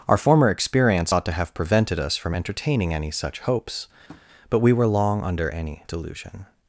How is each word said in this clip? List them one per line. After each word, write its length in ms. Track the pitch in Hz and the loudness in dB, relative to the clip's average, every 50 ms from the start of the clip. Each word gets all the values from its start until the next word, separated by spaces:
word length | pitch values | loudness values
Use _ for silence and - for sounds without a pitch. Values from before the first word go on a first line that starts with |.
| - | 2
Our 100 | - - | 2 2
former 320 | - - 143 156 156 139 107 | 2 4 4 6 6 6 4
experience 640 | 90 - - - - 131 127 117 98 87 82 - | 2 0 -4 -2 2 4 4 4 4 2 2 2
ought 140 | 92 90 - | 0 0 0
to 60 | - | -2
have 220 | 82 87 87 - _ | -2 -2 -4 -6 _
prevented 440 | - 87 80 107 110 107 - 90 82 | -6 0 2 2 2 2 2 -2 -4
us 180 | 71 71 - | -2 -4 -6
from 180 | - - 85 | -4 -4 -4
entertaining 600 | 85 90 90 - 98 - - 151 143 120 92 85 | -4 -4 -4 -6 -8 -4 -2 -2 0 0 0 -2
any 180 | 80 78 76 78 | -2 -4 -4 -6
such 300 | - - - 73 - - | -8 -6 -8 -8 -8 -6
hopes, 460 | - - 127 113 _ - - - - _ _ _ - _ - - _ _ - _ _ _ | -4 -2 -2 -2 _ -8 -12 -12 -14 _ _ _ -20 _ -20 -20 _ _ -20 _ _ _
but 100 | - 113 | 0 4
we 140 | 117 120 123 | 4 4 4
were 140 | 117 120 | 4 2
long 360 | 110 104 104 101 104 104 104 - | 2 2 2 2 2 0 -2 -2
under 260 | 90 90 82 82 71 | -4 -2 -2 -2 -4
any 340 | - 85 80 78 73 - _ | -4 -6 -8 -8 -10 -12 _
delusion. 580 | - - 85 78 78 - - - 92 - 95 95 _ _ _ _ | -12 -10 -10 -10 -10 -12 -14 -16 -16 -16 -18 -18 _ _ _ _